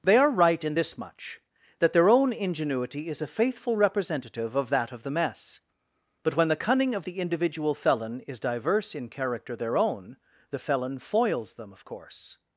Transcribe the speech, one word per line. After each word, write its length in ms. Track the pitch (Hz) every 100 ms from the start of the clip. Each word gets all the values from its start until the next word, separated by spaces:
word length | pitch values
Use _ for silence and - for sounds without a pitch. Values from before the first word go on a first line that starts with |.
They 140 | 180 226
are 120 | 294
right 340 | 214 170 165
in 120 | 151
this 240 | 151 160 -
much 440 | 92 - - - _ _ _ _
that 140 | 165
their 160 | 170 175
own 220 | 247 269
ingenuity 760 | 180 190 151 151 131 123 143 165
is 140 | 151
a 60 | 151
faithful 480 | - 254 247 - 220
representative 800 | 202 202 185 151 120 - 113 131
of 140 | 120
that 220 | 131 117
of 120 | 120
the 60 | 139
mess; 500 | 151 156 - - - _ _ _ _ _ _
but 120 | - 139
when 120 | 160
the 80 | 156
cunning 400 | - 262 262 214
of 100 |
the 160 | 170 180
individual 540 | 180 165 170 156 151
felon 460 | 143 165 123 113 123
is 180 | - 127
diverse 540 | 127 120 123 208 202
in 160 | 151 120
character 460 | - 131 117 - 117
their 200 | 117 139
own, 400 | 214 113 92 135 _ _ _
the 80 | 135
felon 400 | - 139 127 135
foils 560 | - 214 240 139 110
them 180 | - 104
of 120 | 95
course. 540 | - 107 82 - - - _